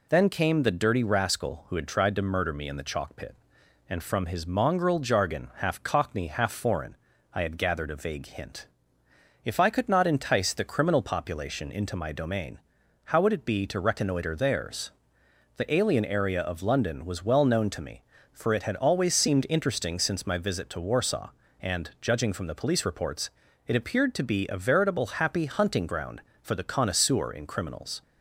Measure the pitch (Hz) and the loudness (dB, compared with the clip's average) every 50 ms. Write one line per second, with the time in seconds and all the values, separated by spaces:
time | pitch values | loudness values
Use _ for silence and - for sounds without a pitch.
0 | _ _ 156 175 202 196 - - 160 156 160 160 131 113 90 87 110 110 117 127 | _ _ 6 6 6 6 4 4 4 4 6 6 4 4 4 4 4 4 4 4
1 | 120 101 104 98 95 92 - - - 69 71 - - - 92 82 71 - - 104 | 4 4 4 4 4 2 0 -2 -2 -6 -6 -8 -8 -4 -4 -4 -4 -2 2 2
2 | 95 104 98 101 98 98 95 92 87 82 76 71 73 71 71 71 69 - - 78 | 4 4 2 2 0 0 0 0 0 0 -2 -4 -6 -6 -8 -8 -8 -4 -4 -4
3 | 71 - - - - - - _ _ _ _ _ _ _ _ _ _ - 90 85 | -6 -6 -10 -14 -14 -14 -14 _ _ _ _ _ _ _ _ _ _ -6 -6 -6
4 | - - - 98 92 82 92 85 80 85 90 98 113 147 180 180 175 180 175 165 | -4 -2 -2 -2 -2 -2 -4 -6 -4 -2 0 2 2 2 2 2 0 0 0 0
5 | 135 120 120 104 98 85 78 69 62 - - - - 92 - - _ - - 147 | 0 2 4 4 4 2 -2 -8 -8 -12 -8 -4 -4 -4 -4 -4 _ 0 0 0
6 | 143 - - 104 87 82 - - 117 110 - - - 120 101 80 64 52 - _ | 0 0 -4 -4 -4 -4 -2 -2 -2 -2 -2 -2 0 0 0 0 -2 -8 -14 _
7 | _ _ _ _ _ _ - 92 87 80 80 85 92 87 87 80 78 73 76 73 | _ _ _ _ _ _ -4 -4 -4 -4 -2 -2 0 0 0 0 -2 -6 -6 -6
8 | - 82 76 71 65 - - - 71 - - - - _ _ _ _ _ _ _ | -6 -8 -8 -8 -10 -14 -14 -14 -14 -12 -14 -16 -18 _ _ _ _ _ _ _
9 | _ _ _ _ _ _ _ _ _ 131 - - 180 214 214 254 240 - 196 185 | _ _ _ _ _ _ _ _ _ -4 2 4 4 4 4 0 0 4 4 4
10 | 185 175 151 135 - - - 101 95 - - - 101 - - - 147 180 170 135 | 4 4 2 0 2 2 2 2 2 0 -2 -4 -6 -4 0 0 2 4 2 2
11 | 104 - 95 85 - - 85 76 71 69 - - 78 69 - 98 104 - - 92 | 2 0 -4 -4 -4 -4 -6 -6 -6 -8 -6 -8 -8 -6 -4 -4 -4 -4 -4 -6
12 | 80 78 76 78 80 80 98 98 82 62 - - _ _ _ _ _ _ _ _ | -6 -6 -6 -6 -6 -4 -4 -4 -6 -8 -12 -16 _ _ _ _ _ _ _ _
13 | _ - - 160 185 214 220 156 - - 110 101 98 92 - 101 87 110 107 - | _ 0 2 4 4 4 0 0 0 0 0 0 0 -2 -4 0 0 0 0 0
14 | 110 98 92 87 85 82 82 80 131 139 120 78 55 50 - - - - _ _ | -2 -2 0 -2 -2 -2 -2 0 0 0 0 -2 -4 -6 -10 -10 -10 -12 _ _
15 | _ _ _ _ _ _ _ _ _ _ _ - 120 - 147 170 214 220 165 113 | _ _ _ _ _ _ _ _ _ _ _ -8 -2 0 2 2 4 4 4 2
16 | 104 - 101 104 98 98 92 90 82 - 87 80 90 104 131 139 110 85 76 65 | 2 2 0 0 0 0 0 0 -2 -2 -4 -2 0 2 2 2 2 0 -4 -6
17 | 78 90 90 85 92 107 127 143 147 127 117 113 107 101 - - 76 60 55 - | -8 -8 -8 -4 0 2 4 4 6 4 4 4 2 0 -2 -6 -10 -12 -14 -18
18 | _ _ _ - - _ _ - - 117 110 101 - 113 98 - - 143 175 180 | _ _ _ -20 -20 _ _ -4 0 0 0 2 0 -2 -4 2 2 2 4 4
19 | 185 175 - - - 151 143 135 131 - 160 160 - 139 - - - 85 82 90 | 2 2 2 2 2 4 4 4 2 2 -2 0 0 0 -2 -2 -4 -4 -2 -2
20 | - - 101 92 - 98 90 90 87 101 90 87 85 - - 87 85 95 120 127 | -2 -2 -2 -2 -2 -2 -2 -2 -2 -2 -4 -4 -6 -8 -8 -6 -2 0 0 0
21 | - - - - - - _ _ _ _ _ _ - 92 92 87 80 - - _ | 0 0 -4 -6 -8 -12 _ _ _ _ _ _ -4 -4 -4 -4 -6 -8 -12 _
22 | - - 117 117 127 107 92 - 95 80 76 - - 131 170 165 - 92 - - | -2 0 0 2 0 -2 -2 -4 -6 -8 -6 -4 -2 -2 0 0 0 -2 -4 -2
23 | 87 73 71 - - - _ _ _ _ _ _ _ - 113 120 - - - 247 | -4 -4 -4 -6 -8 -10 _ _ _ _ _ _ _ 0 0 0 0 0 0 2
24 | 285 262 - - 143 117 107 98 98 - - 92 92 120 139 180 202 196 180 175 | 2 2 0 -4 -2 0 0 0 0 -2 -4 -4 0 2 2 4 2 2 0 -2
25 | 123 - - - 160 156 - 175 160 135 - - 214 - - 117 85 80 87 78 | -4 -4 -2 -2 -2 0 0 -2 -4 -2 0 0 0 2 2 -2 -2 -2 -4 -4
26 | 71 64 57 57 - _ _ _ _ - 110 90 90 - - - 120 101 90 - | -6 -6 -12 -14 -18 _ _ _ _ -4 -4 -4 -4 -2 0 0 2 2 4 2
27 | - - 139 104 69 58 - - 76 - - - 87 76 62 - - - - - | 4 4 4 2 0 -2 -6 -8 -12 -6 -6 -4 -4 -4 -8 -10 -10 -10 -12 -12
28 | _ _ _ _ | _ _ _ _